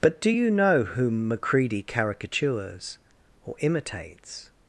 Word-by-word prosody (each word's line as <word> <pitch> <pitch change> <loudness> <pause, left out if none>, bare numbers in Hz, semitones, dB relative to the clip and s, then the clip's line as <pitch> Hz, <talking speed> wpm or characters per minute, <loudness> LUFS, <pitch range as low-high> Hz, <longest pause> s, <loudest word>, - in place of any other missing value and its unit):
"But 160 0 +3
do 220 - +3
you 235 0 +2
know 195 - +4
whom 115 -1 -2
Macready 115 -1 0
caricatures 105 -2 -4 0.4
or - - -12
imitates? 150 -1 -5
125 Hz, 115 wpm, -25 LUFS, 110-160 Hz, 0.4 s, know